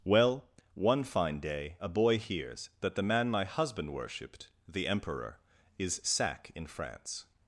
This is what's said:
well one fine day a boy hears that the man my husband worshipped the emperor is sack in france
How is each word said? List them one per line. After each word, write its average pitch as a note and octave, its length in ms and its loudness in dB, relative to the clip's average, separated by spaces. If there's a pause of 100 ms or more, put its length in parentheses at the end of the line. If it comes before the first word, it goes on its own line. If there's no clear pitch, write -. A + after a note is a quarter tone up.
well A#2+ 420 6 (280)
one B2 300 4
fine E2 360 0
day D2 420 -6
a G2 80 -4
boy A2 300 4
hears C#2 500 -6 (120)
that F#2+ 140 -2
the G2 80 0
man A#2 280 2
my G2 140 0
husband G2 480 -4
worshipped - 560 -10 (200)
the F2 180 -4
emperor C#2+ 520 -4 (380)
is F#2 280 -2
sack - 500 -2
in E2 120 -8
france - 580 -10 (220)